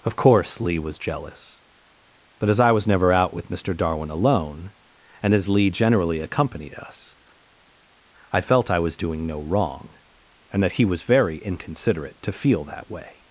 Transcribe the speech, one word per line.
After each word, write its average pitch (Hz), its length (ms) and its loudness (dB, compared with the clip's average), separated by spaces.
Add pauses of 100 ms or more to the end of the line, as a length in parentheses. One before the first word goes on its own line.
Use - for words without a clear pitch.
Of 113 120 -2
course, 113 440 4
Lee 85 200 -2
was 78 180 -8
jealous, - 640 -10 (760)
but 104 100 2
as 104 100 4
I 120 140 6
was 107 160 2
never 92 240 6
out 92 220 4
with - 160 -10
Mister 87 240 -4
Darwin 80 360 -2
alone, 82 640 -2 (500)
and 104 120 4
as 98 160 0
Lee 101 180 4
generally 92 520 2
accompanied 78 540 -4
us, - 420 -18 (1160)
I 95 100 0
felt 127 300 0
I 87 80 2
was 85 180 -2
doing 80 300 -4
no 76 160 -6
wrong, 78 500 -4 (560)
and 98 140 0
that 92 180 0
he 113 40 6
was 90 180 -2
very 107 340 2
inconsiderate 82 840 -4
to 104 80 -4
feel 98 320 0
that 73 260 -14
way. 82 300 -14 (100)